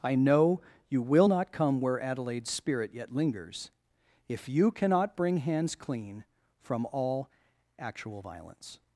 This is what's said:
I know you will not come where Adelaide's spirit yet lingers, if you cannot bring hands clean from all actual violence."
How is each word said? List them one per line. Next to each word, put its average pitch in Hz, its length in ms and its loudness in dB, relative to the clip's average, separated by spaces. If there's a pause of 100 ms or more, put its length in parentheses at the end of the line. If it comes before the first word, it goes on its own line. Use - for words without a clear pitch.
I 131 120 0
know 147 460 6 (280)
you 131 120 0
will 151 280 6
not 190 240 2
come 139 300 0
where 127 200 -2
Adelaide's 123 500 -6
spirit 120 420 -4
yet 117 180 -12
lingers, 120 600 -4 (560)
if 117 220 -8
you 170 220 4
cannot 190 460 0
bring 175 220 0
hands 156 360 -2
clean 104 500 -10 (360)
from 117 300 -4
all 131 380 -4 (480)
actual 107 460 -12
violence." 85 580 -16 (160)